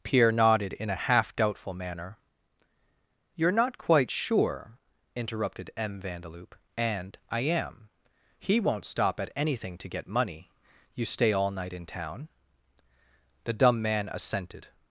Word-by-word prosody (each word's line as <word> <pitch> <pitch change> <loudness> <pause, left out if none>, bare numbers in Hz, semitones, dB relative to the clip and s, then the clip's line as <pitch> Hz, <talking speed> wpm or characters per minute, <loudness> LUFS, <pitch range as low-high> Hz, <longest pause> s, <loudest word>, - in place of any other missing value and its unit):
Pierre 120 -4 +6
nodded 110 -3 +4
in 110 0 -6
a 100 - 0
half 120 +5 +2
doubtful 105 -3 -1
manner. 90 +2 -8 1.2
'You're 170 0 +3
not 235 +5 +2
quite 150 -6 +4
sure,' 115 +1 0 0.4
interrupted 115 -2 -5
M. 105 -3 -5
Vandeloup, 85 -2 -10 0.2
'and 105 -5 -2
I 115 - -1
am. 140 -7 -2 0.5
He 205 +4 +2
won't 105 - -1
stop - - +1
at - - -4
anything 135 - -2
to - - -10
get - - -7
money. 80 +3 -2 0.5
You 120 - -2
stay 115 -1 +4
all 100 -1 +1
night 90 -2 -7
in 90 -1 -10
town?' 85 - -8 1.2
The 115 - -2
dumb 120 0 +5
man 110 -2 0
assented. 90 -3 0
110 Hz, 140 wpm, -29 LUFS, 95-120 Hz, 1.2 s, Pierre